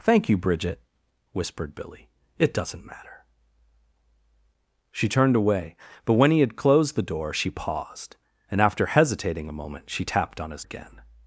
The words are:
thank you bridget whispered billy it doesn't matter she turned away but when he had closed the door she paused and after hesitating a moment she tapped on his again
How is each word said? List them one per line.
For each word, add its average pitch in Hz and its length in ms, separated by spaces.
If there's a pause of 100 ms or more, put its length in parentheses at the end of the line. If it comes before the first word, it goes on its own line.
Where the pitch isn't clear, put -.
thank 226 280
you 107 80
bridget 87 440 (500)
whispered 82 440
billy - 340 (300)
it 165 160
doesn't - 320
matter - 400 (1600)
she - 160
turned 131 280
away 101 400 (300)
but 117 100
when 135 160
he 160 80
had 131 160
closed 143 400
the 107 80
door 78 320
she - 160
paused - 640 (340)
and 101 100
after 104 280
hesitating 98 600
a 76 120
moment 73 320
she - 120
tapped - 380
on 78 120
his 73 120
again - 400 (260)